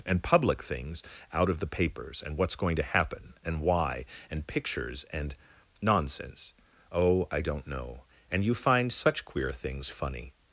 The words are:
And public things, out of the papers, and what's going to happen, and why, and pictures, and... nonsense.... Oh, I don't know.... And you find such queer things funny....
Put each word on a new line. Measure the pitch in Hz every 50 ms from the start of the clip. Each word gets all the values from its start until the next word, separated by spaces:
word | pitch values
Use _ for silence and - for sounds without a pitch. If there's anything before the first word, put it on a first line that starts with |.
| -
And | - 92 87 -
public | - 170 175 147 95 69 - -
things, | - - 62 62 73 82 - - - - - - _
out | - 80 90 92
of | 90 78
the | -
papers, | 78 - - 90 78 - 64 62 71 - -
and | - 73 76
what's | 73 92 87 -
going | - - 87 82
to | 78 76
happen, | - - 92 80 - - - - - - - -
and | 82 82 80
why, | 76 87 87 85 80 67 64 62 62 - - - - -
and | 78 76 73
pictures, | - - 151 - - - - 60 62 62 62 - -
and... | - 78 73 73 71 - - - - - _ _ _ _
nonsense.... | 101 107 107 92 73 69 - - - - - - - - _ _ _ _ _ _ _ _
Oh, | 85 87 90 90 90 92 87 -
I | - 73
don't | 71 76 73 73 -
know.... | 67 69 65 62 60 62 64 - _ - - _ _
And | 90 95 101
you | 113 120
find | - - 135 127 123 123 123 -
such | - - - - - -
queer | - - 73 67 65
things | 65 - - 67 65 69 65 -
funny.... | - - 73 67 64 60 58 64 _ _ _ _